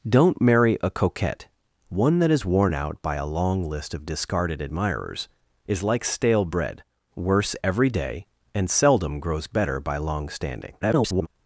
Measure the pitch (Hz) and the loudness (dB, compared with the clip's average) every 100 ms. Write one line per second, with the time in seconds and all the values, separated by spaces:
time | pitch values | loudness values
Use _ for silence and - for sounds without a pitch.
0 | 113 123 175 - 120 117 117 110 92 - | 4 6 6 4 4 6 4 2 -2 0
1 | 92 - 95 - - _ _ _ _ 90 | -2 0 -4 -4 -16 _ _ _ _ 0
2 | 127 175 165 151 95 92 98 73 76 - | 2 4 4 2 2 2 2 0 -4 -6
3 | 80 73 73 80 92 95 82 76 - 76 | -4 -4 -4 -2 0 0 -2 -6 -8 -10
4 | 76 78 - 92 87 76 69 80 104 62 | -8 -8 -4 -2 -2 -4 -6 -4 -4 -4
5 | 50 - - _ _ _ - 98 101 120 | -8 -10 -12 _ _ _ -6 -2 0 -2
6 | - - 120 110 90 85 67 - _ _ | -2 0 2 2 2 -2 -4 -8 _ _
7 | _ - 87 98 104 - 95 95 131 104 | _ -6 0 2 0 -2 -2 2 0 0
8 | 67 65 - _ _ 104 92 - 143 123 | -4 -8 -14 _ _ -2 0 4 4 4
9 | 80 73 85 78 - 107 87 67 73 71 | 2 -4 -4 -4 -2 -2 -2 -4 -4 -4
10 | 78 76 73 - 71 58 - - 107 135 | -2 -4 -6 -6 -8 -8 -12 -6 0 2
11 | 113 92 82 _ | 2 -2 -4 _